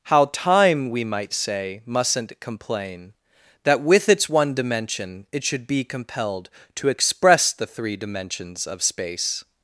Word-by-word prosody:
How 145 -2 +5
time, 175 -2 +3
we 120 0 -3
might 105 -2 -6
say, 100 0 -4
mustn't 125 -1 -1
complain, 100 -5 -9 0.5
that 145 0 +4
with 195 +7 +5
its 200 -5 +5
one 150 -3 +2
dimension 110 -6 -5
it 145 -1 -6
should 130 -5 -3
be 140 -2 -1
compelled 110 -7 -7 0.3
to - - -3
express - - +5
the - - -7
three 110 -3 -7
dimensions 95 -4 -8
of - - -11
space! 85 0 -1
115 Hz, 145 wpm, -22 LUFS, 100-140 Hz, 0.5 s, How